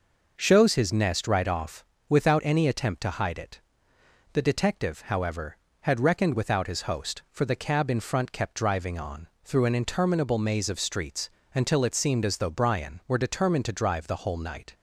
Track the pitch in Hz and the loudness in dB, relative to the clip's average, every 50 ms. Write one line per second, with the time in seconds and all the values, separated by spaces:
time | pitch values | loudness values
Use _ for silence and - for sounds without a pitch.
0 | _ _ _ _ _ _ _ - - - 185 202 226 208 - - 110 90 113 107 | _ _ _ _ _ _ _ -6 4 8 8 8 8 8 6 2 0 2 2 2
1 | 107 95 87 - - - 104 92 92 92 90 82 80 - - - _ _ _ _ | 2 2 0 -2 0 2 2 2 2 0 -2 -2 -4 -8 -12 -18 _ _ _ _
2 | _ _ 147 147 - 160 151 156 - 147 151 160 160 139 - - - 113 85 - | _ _ 2 4 4 4 2 4 2 2 2 2 2 2 0 0 -2 -4 -4 -2
3 | - 107 - - 107 87 85 80 - - - - _ _ _ _ _ _ _ _ | -4 -6 -2 -2 -4 -4 -4 -8 -12 -14 -18 -20 _ _ _ _ _ _ _ _
4 | _ _ _ _ _ _ _ 151 131 147 135 - - 208 - _ - 85 78 - | _ _ _ _ _ _ _ 0 0 0 0 2 0 0 0 _ -6 -6 -6 -8
5 | - - 104 92 90 87 80 85 78 73 - _ _ _ _ _ - 151 139 117 | -6 -4 -2 -2 -2 -4 -6 -6 -10 -10 -12 _ _ _ _ _ 0 0 0 4
6 | 123 160 175 - 196 170 123 110 107 - 113 95 92 - 90 - - - 87 69 | 4 2 4 4 0 0 0 0 0 0 0 0 0 -2 -6 -6 -4 -4 -4 -4
7 | - - - - _ _ _ - 143 135 127 - - - 147 147 147 131 127 117 | -6 -10 -10 -10 _ _ _ -4 -2 -2 -2 -4 -2 -2 -2 0 0 0 -2 -2
8 | - - - 131 127 - - - 113 - _ - 110 104 98 95 90 92 87 85 | -2 -2 -2 -2 -2 -4 -4 -6 -6 -6 _ -2 0 0 0 0 -2 -4 -6 -6
9 | 76 76 69 76 85 - _ _ _ - - 135 123 117 120 120 120 - - - | -8 -10 -12 -14 -16 -18 _ _ _ -2 0 2 2 2 2 0 -2 -2 0 0
10 | 180 180 180 165 147 120 123 110 107 110 107 107 101 107 92 - - - - 104 | 2 2 2 0 0 0 0 0 0 0 0 0 -2 -2 -4 -4 -6 -4 -4 -4
11 | 82 71 _ - - - _ _ _ _ - 135 123 - 160 143 127 113 - - | -6 -4 _ -8 -10 -10 _ _ _ _ -2 -2 0 2 2 2 2 0 0 0
12 | - 151 131 117 110 101 - - 107 87 80 - 120 120 110 87 73 71 76 90 | 0 0 2 2 0 0 -2 -2 -4 -4 0 0 0 0 0 -2 -4 -10 -14 -16
13 | _ - 127 120 127 - - - 190 185 175 143 113 - 101 - 113 98 87 80 | _ -4 -2 -2 0 -2 -2 0 2 2 2 2 0 -2 -2 0 0 0 0 -2
14 | 76 - 98 - - 101 87 82 82 82 73 - - - - _ | -4 -4 -6 -4 -4 -4 -4 -4 -6 -8 -10 -12 -16 -20 -20 _